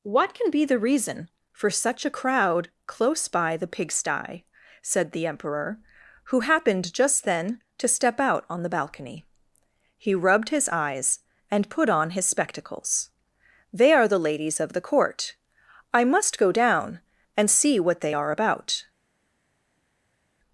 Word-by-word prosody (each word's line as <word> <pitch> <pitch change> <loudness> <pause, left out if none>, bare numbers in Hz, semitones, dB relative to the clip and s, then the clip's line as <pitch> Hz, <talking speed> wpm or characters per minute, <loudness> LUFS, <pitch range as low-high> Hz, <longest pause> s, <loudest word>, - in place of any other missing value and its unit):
"What 260 - +1
can 480 -5 -1
be 305 -1 +1
the 260 -4 +1
reason 230 - -1 0.2
for 210 - -1
such 230 +6 -1
a 290 - -3
crowd 195 -10 0 0.2
close 265 +8 -1
by 165 -2 -1
the 180 +3 -6
pigsty?" - - -4 0.4
said 175 -6 -1
the 170 -1 -4
Emperor, 150 +6 -6 0.5
who 260 - +1
happened 235 - +1
just 275 +8 +3
then 195 +5 -3 0.2
to 250 - -1
step 245 0 +2
out 270 -2 +1
on 170 +1 -7
the 175 - -6
balcony; - - -7 0.7
he 200 -3 -1
rubbed 190 +4 +3
his 295 -2 +2
eyes, 145 -5 0 0.3
and 205 0 0
put 320 +5 0
on 155 +1 +2
his 185 0 -1
spectacles. - - -2 0.6
"They 265 +6 +6
are 240 -8 +7
the 200 -2 +2
ladies 155 -2 -2
of 155 - -4
the 180 - -3
court; 300 - 0 0.6
I 240 0 +5
must 380 +11 +2
go 185 - +4
down 225 -4 +1 0.4
and 210 0 +4
see 270 +3 +6
what 175 0 0
they 150 -2 -2
are 145 +1 -2
about!" 220 - -1
210 Hz, 150 wpm, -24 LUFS, 170-260 Hz, 0.7 s, are